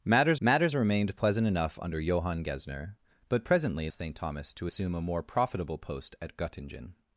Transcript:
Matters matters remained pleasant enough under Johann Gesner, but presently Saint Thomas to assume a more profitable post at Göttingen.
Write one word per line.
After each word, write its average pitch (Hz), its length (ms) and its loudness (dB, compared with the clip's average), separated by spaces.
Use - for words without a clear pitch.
Matters 139 380 4
matters 143 360 4
remained 104 420 2
pleasant 110 300 4
enough 82 340 2
under 80 200 -2
Johann 85 420 0
Gesner, 73 540 -6
but - 160 0
presently 98 480 2
Saint 80 240 -6
Thomas 73 380 -8
to 87 120 -6
assume 87 320 -4
a 85 60 -4
more 85 200 -2
profitable 82 560 -4
post - 440 -10
at 82 160 -12
Göttingen. 73 560 -8